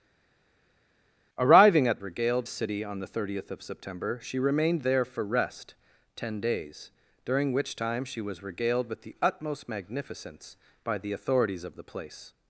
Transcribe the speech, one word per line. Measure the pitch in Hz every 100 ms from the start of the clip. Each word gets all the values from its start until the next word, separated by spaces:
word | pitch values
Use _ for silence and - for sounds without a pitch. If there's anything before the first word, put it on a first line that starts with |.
| _ _ _ _ _ _ _ _ _ _ _ _ _ -
Arriving | 131 170 208 165 127
at | 104
regaled | 98 85 117 123 120
city | - 107 104
on | 104 98
the | 95
thirtieth | 113 101 98 -
of | 95
September, | - 98 - 92 104 120
she | - 131
remained | 135 147 160 170
there | 127 131
for | 123 - 101
rest, | 120 95 - - - _ _ _
ten | - 117 107
days, | 117 107 76 - - _ _ _
during | - 131 143
which | 127 -
time | - 113 120
she | 131 -
was | 101 85
regaled | 98 90 117 123 113
with | 113
the | 113 -
utmost | 180 - 156 147 -
magnificence | 107 90 127 - - 90 76 - - _ _
by | - 104
the | 104
authorities | 98 - 131 110 92
of | 87
the | 76
place. | - 98 80 - - _